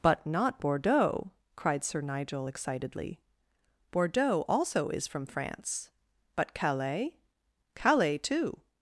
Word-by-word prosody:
"But 165 -2 +5
not 245 +12 +1
Bordeaux?" 190 - +3 0.2
cried 145 -3 0
Sir 155 - -1
Nigel 140 -1 -4
excitedly. 130 0 -6 0.7
"Bordeaux 180 +10 +3
also 340 +3 +2
is - - -2
from 145 -3 -6
France." - - -4 0.5
"But - - -1
Calais?" 145 - -1 0.6
"Calais 160 - +5
too." 300 - -1
155 Hz, 110 wpm, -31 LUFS, -, 0.7 s, But